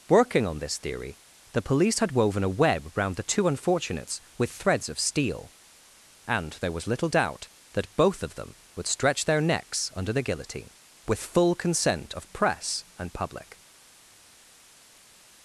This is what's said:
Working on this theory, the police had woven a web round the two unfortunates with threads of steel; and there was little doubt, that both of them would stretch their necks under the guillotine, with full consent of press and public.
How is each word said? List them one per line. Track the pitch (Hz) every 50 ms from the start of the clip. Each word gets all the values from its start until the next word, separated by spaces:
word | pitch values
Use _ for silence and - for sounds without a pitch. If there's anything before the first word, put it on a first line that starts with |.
| - -
Working | 156 214 247 247 - 156 113
on | 90 78 76
this | 73 73 -
theory, | - - 73 64 62 62 67 - - - - - - - - -
the | 120
police | - - 135 143 175 220 220 -
had | 226 185
woven | 131 123 110 104 98 101 98
a | 95
web | 95 107 156 156 104 80 71 78 -
round | 104 98 98 92
the | - -
two | - - - 196
unfortunates | 175 143 131 - 180 180 170 - - 92 76 62 - - - - - -
with | - 120 -
threads | - - - 202 165 104 - -
of | 76 -
steel; | - - - 156 143 104 76 - - - - - - - - - - - - - - - - - -
and | - 120 104 82 78 - -
there | - 90
was | 82 82 -
little | 101 117 - 165 165
doubt, | 151 165 120 85 65 - - - - - - - -
that | 104 - - -
both | - 156 196 185 -
of | - 78 -
them | - 50 50 - - - - -
would | - 87
stretch | - - - - 139 139 - -
their | - 156 151
necks | 151 170 147 90 - - - - - - -
under | 92 95 104
the | 110 135
guillotine, | 127 - 92 71 67 - - - - - - - - - - - -
with | - 110 -
full | - - - 175 175 175 175
consent | - - 175 165 - - 143 98 78 - -
of | - - - - -
press | - 208 196 - - - - - - - - -
and | - 87 87 -
public. | - 95 - - - - - - - - - - - - - - - - - - - - - - - - - - - - - - - - - - - - - - - - - - -